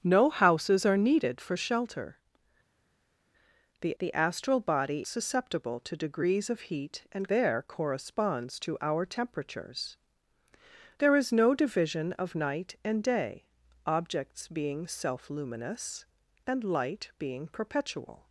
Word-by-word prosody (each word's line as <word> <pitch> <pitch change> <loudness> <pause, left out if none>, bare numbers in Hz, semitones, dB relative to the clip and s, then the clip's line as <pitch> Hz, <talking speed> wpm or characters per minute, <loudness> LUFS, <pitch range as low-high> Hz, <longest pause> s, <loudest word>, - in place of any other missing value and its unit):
No 195 +10 +7
houses 185 - +6
are 195 -2 +6
needed 265 +10 +4
for 180 - -3
shelter. 235 +6 -2 1.6
The - - -1
the 180 - -2
astral 175 +12 +3
body 145 - 0
susceptible 215 - -2
to 170 - -8
degrees 180 +7 0
of 240 -2 -2
heat 145 -5 -7
and 195 0 -5
there 195 - +3
corresponds 140 - -3
to 165 - -4
our 155 +4 +1
temperatures. 240 +5 -6 1.0
There 285 -1 +7
is 255 -4 +3
no 230 +3 +7
division 180 - +1
of 180 -1 -5
night 155 +3 -3
and 215 0 0
day, 245 -5 0 0.4
objects 160 -4 -2
being 155 0 -4
self 130 -4 -4
luminous 145 - -6 0.4
and 255 -2 -1
light 195 +2 -2
being 140 +1 -6
perpetual. 280 - -5
180 Hz, 120 wpm, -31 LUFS, 150-225 Hz, 1.6 s, No